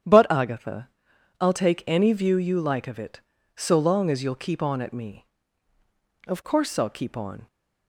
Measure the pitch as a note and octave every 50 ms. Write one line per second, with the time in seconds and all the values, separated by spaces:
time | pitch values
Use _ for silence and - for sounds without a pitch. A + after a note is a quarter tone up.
0 | _ F3 G3+ G#3+ A3+ - D#3+ C#3 B2+ A2+ A#2 A2+ _ A2+ G#2 G#2 B2 _ _ _
1 | _ _ _ _ _ _ _ _ F#3 F3+ F3+ - F#3+ F3 F3 - - - D#3+ F3
2 | G3+ A3 A3+ G3 F#3+ F#3+ F#3 F#3 F3+ F3+ F#3 F3 D#3+ D3 C3+ B2 - C3+ A#2 A2
3 | G#2+ - - - _ _ _ _ _ _ _ - - - F#3 D#3 D3 E3 F#3 G3+
4 | G3 E3 C#3+ B2+ C3+ C3+ B2+ - - - E3 - D#3 C#3+ C#3 B2+ B2 - - B2
5 | A#2 G#2 G2 - _ _ _ _ _ _ _ _ _ _ _ _ _ _ _ _
6 | _ _ _ _ - - F#3 - _ - - D4+ D4 - - - A#2+ G#2+ _ -
7 | C3+ A#2 - B2 G#2 G2 G2 G#2 A#2 _ _ _ _ _ _ _ _